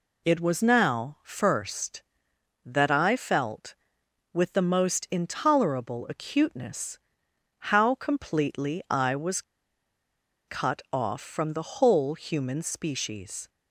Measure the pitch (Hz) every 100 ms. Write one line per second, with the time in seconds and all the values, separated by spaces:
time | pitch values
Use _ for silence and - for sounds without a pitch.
0 | _ _ 165 170 170 170 226 240 175 117
1 | 123 147 - - 202 127 104 - - -
2 | _ _ _ _ _ _ 127 135 139 147
3 | 180 247 - 165 117 107 - - _ _
4 | _ _ _ 165 175 196 180 180 185 -
5 | - 185 170 - 302 294 190 131 120 120
6 | - - - - 302 - 123 - - -
7 | _ _ _ _ _ _ - 208 220 262
8 | - 285 - 156 147 - 143 170 - 135
9 | 127 139 165 185 _ _ _ _ _ _
10 | _ _ _ _ _ - 135 143 - 135
11 | 110 - - - 156 156 160 - 254 175
12 | 135 160 - 156 127 139 - - 160 131
13 | - 107 87 - - _ _